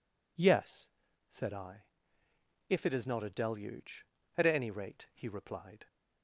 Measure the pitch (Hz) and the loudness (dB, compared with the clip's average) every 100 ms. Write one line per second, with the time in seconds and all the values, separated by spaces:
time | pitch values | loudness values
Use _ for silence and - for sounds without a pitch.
0 | _ _ _ - 185 135 - - - _ | _ _ _ 4 8 8 4 -14 -14 _
1 | _ _ _ - 110 98 92 104 _ _ | _ _ _ -6 -4 -4 -10 -14 _ _
2 | _ _ _ _ _ _ _ 175 175 131 | _ _ _ _ _ _ _ 0 2 0
3 | 120 117 107 - 113 107 104 120 - - | 0 -2 -2 -2 -2 -2 -6 -10 -14 -18
4 | - _ _ - 165 151 117 101 98 - | -20 _ _ 4 4 4 -2 -4 -8 -12
5 | - - 120 98 - 98 98 107 - _ | -20 -10 -8 -8 -8 -10 -10 -20 -20 _
6 | _ _ | _ _